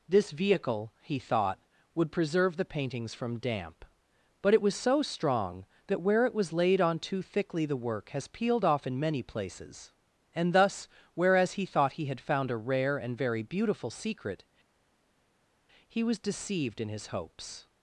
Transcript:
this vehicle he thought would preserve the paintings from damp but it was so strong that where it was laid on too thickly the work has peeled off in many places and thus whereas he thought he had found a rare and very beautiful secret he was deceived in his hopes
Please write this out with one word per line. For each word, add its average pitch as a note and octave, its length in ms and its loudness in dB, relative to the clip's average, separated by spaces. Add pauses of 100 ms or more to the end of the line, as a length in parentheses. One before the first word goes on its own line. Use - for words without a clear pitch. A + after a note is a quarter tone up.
this G3 220 4
vehicle C#3+ 680 0
he C#3 180 -4
thought G#2 420 0 (320)
would E3 180 0
preserve F3 460 2
the F#3 80 -2
paintings B2 480 -4
from A#2+ 260 -6
damp G2+ 460 -6 (560)
but G3+ 120 6
it A3 80 6
was G3+ 120 2
so C4+ 300 2
strong G2 640 -2 (220)
that G3 140 -2
where G#3+ 240 2
it A#3+ 80 -2
was G3 200 -2
laid F3+ 280 4
on E3 160 4
too F#3+ 240 -4
thickly F3 460 -2
the C#3+ 100 0
work A2+ 320 -4
has C#3 180 -6
peeled A#3 380 0
off D3 220 2
in B2+ 120 -2
many D3+ 220 0
places - 720 -10 (400)
and E3+ 200 0
thus F#3+ 340 4 (260)
whereas F#3 400 4
he G3 140 -6
thought C#3+ 260 2
he D#3 140 -6
had C3+ 120 -6
found C#3 300 -2
a B2 80 -2
rare C3 400 0
and B2 180 -4
very A#2 280 -2
beautiful F3 480 -2
secret - 520 -8 (1500)
he A3+ 160 -2
was A3+ 140 0
deceived F3 600 -4
in G#2+ 120 -4
his G#2+ 160 -8
hopes - 640 -10 (140)